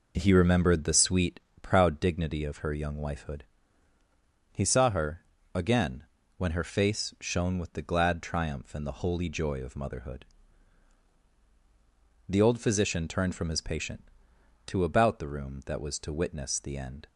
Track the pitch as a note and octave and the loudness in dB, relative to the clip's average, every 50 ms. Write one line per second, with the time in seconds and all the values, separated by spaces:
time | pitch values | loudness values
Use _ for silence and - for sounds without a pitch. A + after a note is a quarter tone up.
0 | _ _ _ F#2 - G2+ F#2+ F#2 F2 F2+ F2+ F2+ E2+ F2 F2 D#2+ D2 D#2 D#2+ - | _ _ _ 2 4 6 8 8 8 8 6 6 6 4 4 4 2 0 2 2
1 | - - F#2 F#2 F2+ E2+ _ - _ _ _ - - - - F#2+ F2+ E2+ D2+ - | 2 4 2 2 2 0 _ -10 _ _ _ -20 -4 2 6 6 6 6 4 2
2 | - F#2 D#2+ E2+ E2 D2+ D#2 D2+ D2 D2 D2 - - D#2 D2+ D2 D2 D2 D2 D2+ | 0 0 0 0 -4 -2 -2 -4 -4 -6 -6 -6 -6 -4 -4 -4 -4 -6 -6 -6
3 | D2 D2 C#2+ - - - D2 D2 - _ _ _ _ _ _ _ _ _ _ _ | -6 -6 -8 -8 -10 -12 -12 -12 -12 _ _ _ _ _ _ _ _ _ _ _
4 | _ _ _ _ _ _ _ _ _ _ _ - G2+ - - C3 C3 B2+ G2 E2 | _ _ _ _ _ _ _ _ _ _ _ -2 0 2 4 4 4 4 2 0
5 | D#2 D2+ D#2+ - _ _ _ _ _ _ _ F#2 E2+ G2 A#2 B2 F#2 C2+ B1+ C#2 | -2 -2 -4 -10 _ _ _ _ _ _ _ -4 0 2 2 2 2 0 -4 -10
6 | - _ _ _ _ _ _ _ F#2 F2 E2 F2 E2 - - G#2+ G2+ G2+ G#2+ - | -16 _ _ _ _ _ _ _ -4 -2 0 -2 -4 -2 0 2 2 2 0 -2
7 | - - - _ - - - F#2+ F2 F2+ F#2 F2+ E2 - _ E2 D#2 - F2 E2+ | -6 -8 -10 _ -10 -4 -2 -2 0 0 -2 -2 -4 -6 _ -12 -6 -2 2 2
8 | E2+ F2 F2 E2 - - - E2+ E2 D#2 C#2+ B1+ - - - D#2 D2 C#2+ C#2+ - | 4 2 2 -2 -6 -6 -4 -2 -2 -2 -4 -8 -10 -10 -10 -8 -8 -8 -6 -4
9 | - F2+ F2 E2+ F2+ E2+ D2+ - D#2+ D2 C#2+ C2 B1+ B1+ - C#2 C#2 C2 - B1 | -4 -2 -2 -2 -4 -4 -4 -4 -4 -4 -4 -4 -8 -10 -8 -8 -8 -8 -8 -10
10 | B1 C2 B1+ C2 - _ _ _ - _ _ _ _ _ _ _ _ _ _ _ | -10 -12 -14 -14 -16 _ _ _ -20 _ _ _ _ _ _ _ _ _ _ _
11 | _ _ _ _ _ _ _ _ _ _ _ _ _ _ _ _ _ _ _ _ | _ _ _ _ _ _ _ _ _ _ _ _ _ _ _ _ _ _ _ _
12 | _ _ _ _ _ - F2+ G2 G#2+ A#2 B2 A#2 - B2+ G#2 G2+ G2+ - - F2 | _ _ _ _ _ 0 2 4 6 4 4 2 0 0 2 2 0 0 0 -4
13 | E2 D#2+ - - F#2 F2+ - - F2+ E2 E2 D#2 - - E2 D2+ - - C#2 - | -4 -2 -2 0 0 0 -2 -4 -4 -2 -2 -4 -4 -4 -6 -6 -6 -8 -10 -14
14 | - - _ _ _ _ _ _ _ _ _ _ _ - - G2 F2+ E2 D#2 A2+ | -18 -20 _ _ _ _ _ _ _ _ _ _ _ -4 -2 0 0 2 4 4
15 | A#2 A2+ - _ D#2+ C#2+ C#2+ C#2+ C#2 C2+ C2+ C2+ - - D2+ - C#2 D2 - - | 4 4 2 _ -8 -8 -8 -8 -8 -8 -10 -12 -8 -8 -6 -6 -6 -8 -8 -8
16 | - D#2+ D2+ D#2 F2 - - D2+ C2+ - - - - C#2+ C#2 C#2 C2 B1+ C2+ D2 | -8 -6 -2 -2 -2 -2 -4 -10 -8 -6 -8 -6 -6 -8 -8 -8 -8 -10 -12 -14
17 | - _ _ | -18 _ _